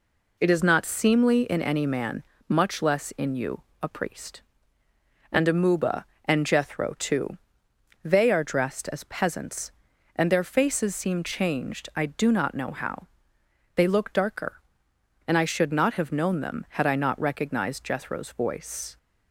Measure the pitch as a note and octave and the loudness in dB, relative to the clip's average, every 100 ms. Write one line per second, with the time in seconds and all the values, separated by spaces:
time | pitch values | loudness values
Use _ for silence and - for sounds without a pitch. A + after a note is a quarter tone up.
0 | _ _ _ _ F3 E3+ F3 E3 - - | _ _ _ _ 2 4 4 4 2 2
1 | A3 A#3 A#3+ A#3+ B3 E3+ - D3+ C#3+ B2+ | 4 6 4 4 2 0 0 0 0 0
2 | A#2 - - _ _ D3+ F#3+ - D#3 C#3+ | -2 -6 -10 _ _ 2 2 0 0 0
3 | - - C#3 C3 F2+ B1 _ _ E3+ - | -4 -6 -4 -2 -4 -6 _ _ -10 -6
4 | - - - - _ _ _ _ _ _ | -8 -8 -18 -18 _ _ _ _ _ _
5 | _ _ _ - D#3+ E3+ F3+ F3 C3+ - | _ _ _ 2 2 4 2 2 0 -2
6 | - _ - D#3 D3 D3+ C#3+ - - - | -10 _ 0 2 4 2 0 -6 -6 -6
7 | - C#3 - F#3+ _ _ _ _ _ _ | -2 -2 -2 -10 _ _ _ _ _ _
8 | D#3+ F#3+ A#3+ F3+ D3+ C#3 C3 - - D3+ | 2 4 6 2 0 -2 -2 -4 -10 -10
9 | - - F#3 - - - - _ _ _ | -12 -2 -2 -2 -10 -10 -12 _ _ _
10 | _ - E3+ F3+ F3+ - C#4 - G#3+ - | _ -2 2 2 2 0 0 0 -4 -2
11 | F#3+ F3+ E3+ - F#3 C3+ - - - - | -2 -2 -4 -2 -2 -2 -6 -10 -10 -6
12 | D3+ - A3+ A3 C#3+ C3+ B2+ D#3 - - | -6 2 2 4 0 -2 -8 -6 -8 -8
13 | - _ _ _ _ _ _ - F3+ G3+ | -16 _ _ _ _ _ _ 0 2 2
14 | G#3+ - G3+ - - - _ _ _ _ | 0 0 0 -4 -10 -10 _ _ _ _
15 | _ _ - E3 E3 - D#3 D3+ F#3 - | _ _ 0 2 2 0 0 2 2 0
16 | D3+ D3 F3 F3+ B2+ - - - C#3+ C3+ | -4 -2 0 -2 -4 -8 -8 -2 0 2
17 | C#3 - D3 - D3 B2 G2+ C#3 - C3 | 0 0 -2 -2 -4 -4 -4 -6 -6 -6
18 | - - C#3+ - A#2 - - - - - | -4 -8 -8 -4 -4 -4 -12 -12 -12 -16
19 | _ _ _ | _ _ _